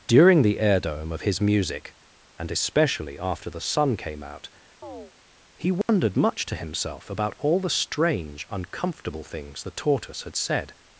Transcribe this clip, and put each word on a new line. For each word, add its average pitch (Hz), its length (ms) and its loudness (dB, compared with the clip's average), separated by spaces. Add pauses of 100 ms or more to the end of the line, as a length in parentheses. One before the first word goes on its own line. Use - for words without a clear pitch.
During 165 340 8
the 104 160 4
airdome 82 560 2
of 80 80 -4
his 95 180 0
music, 98 560 0 (420)
and 85 140 -6
especially 82 680 0
after 90 300 -4
the 82 120 -10
sun 143 340 0
came 76 280 -8
out, 71 260 -14 (1080)
he 180 140 -2
wondered 170 460 2
much 190 320 0
to - 80 -6
himself 76 540 -8
about 107 280 -4
all 160 220 2
the 180 100 -2
strange 92 800 -2
uncomfortable 92 760 -6
things 71 400 -12
the - 100 -10
Tortoise - 520 -2
had - 120 -12
said. 104 380 -4 (260)